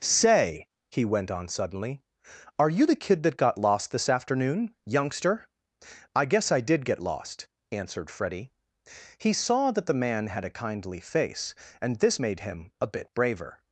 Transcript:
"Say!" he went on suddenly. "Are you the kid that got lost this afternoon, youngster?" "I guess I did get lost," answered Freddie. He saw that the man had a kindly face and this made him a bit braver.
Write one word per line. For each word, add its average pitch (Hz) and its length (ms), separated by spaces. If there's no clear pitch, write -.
"Say!" 143 640
he 127 160
went 101 240
on 90 180
suddenly. 101 540
"Are 156 140
you 226 160
the 311 100
kid 170 280
that 165 120
got 123 220
lost 104 340
this - 160
afternoon, 135 680
youngster?" 143 600
"I 139 80
guess 190 280
I 135 100
did 139 240
get 113 140
lost," - 480
answered 92 400
Freddie. 92 420
He 214 160
saw 262 380
that 202 140
the 156 80
man 117 340
had 98 160
a 92 60
kindly 95 500
face - 540
and 120 180
this 220 200
made 104 220
him 87 400
a 120 60
bit - 280
braver. 113 460